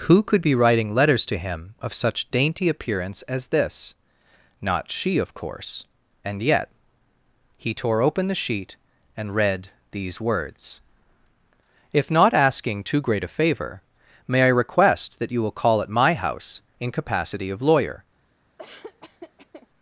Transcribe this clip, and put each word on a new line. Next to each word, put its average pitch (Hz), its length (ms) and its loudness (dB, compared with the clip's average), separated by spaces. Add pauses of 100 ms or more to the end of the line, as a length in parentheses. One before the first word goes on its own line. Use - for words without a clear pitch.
Who 190 180 6
could 202 180 2
be 147 140 2
writing 117 400 4
letters 135 320 2
to 101 100 -4
him 87 440 -8
of - 120 -6
such - 380 -4
dainty 160 380 0
appearance 101 540 -4
as 127 260 -6
this? - 460 -2 (680)
Not 92 280 -2
she, - 280 -2
of 98 160 -2
course, - 520 -10 (380)
and 101 180 -6
yet 131 280 0 (880)
He 113 160 -4
tore 113 280 0
open 185 280 0
the 190 120 -4
sheet, 101 360 -6 (400)
and 104 180 -6
read 98 360 0 (200)
these 95 300 -6
words: 92 580 -4 (1120)
"If 147 180 0
not 165 240 6
asking 123 520 2
too 147 160 0
great 104 240 0
a 85 40 -10
favor, 113 520 -2 (440)
may 131 180 2
I 127 140 6
request - 600 2
that 117 140 -6
you 120 80 0
will 107 100 -2
call 113 300 2
at 85 80 -4
my 123 240 2
house, 95 480 -6 (180)
in 123 140 -6
capacity 95 560 -4
of 98 120 -6
lawyer. 131 440 2 (1800)